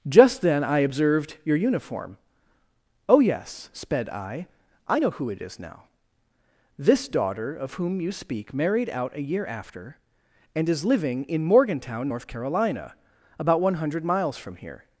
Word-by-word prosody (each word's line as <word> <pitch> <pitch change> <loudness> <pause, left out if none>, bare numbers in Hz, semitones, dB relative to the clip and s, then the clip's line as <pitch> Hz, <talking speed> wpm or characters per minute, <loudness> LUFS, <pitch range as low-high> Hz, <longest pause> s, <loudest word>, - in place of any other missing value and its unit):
Just 245 - +9
then 150 -5 +3
I 145 +1 +2
observed 150 +2 +1
your 150 -1 +2
uniform. 245 +9 -3 0.9
'Oh, 260 - +10
yes,' 225 -10 -1
sped - - -4
I; 105 - -9 0.4
'I - - +2
know - - +2
who - - -6
it - - -9
is - - -11
now.'... - - -16 0.9
This 275 0 +3
daughter 110 +9 -2
of 135 -2 -9
whom 180 +1 -3
you 175 +4 -3
speak 110 - -9
married 200 - 0
out 125 +2 -5
a 145 - -5
year 185 +8 -3
after, 110 -5 -12 0.6
and 160 +1 -1
is 165 0 0
living 140 - +1
in 160 0 -3
Morgantown, 140 - +3
North 120 -3 -6
Carolina, 140 - -3 0.4
about 165 +1 +3
one 190 +1 +2
hundred 160 0 -4
miles 175 -6 0
from 95 -2 -13
here. - - -15
155 Hz, 160 wpm, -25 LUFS, 135-185 Hz, 0.9 s, Oh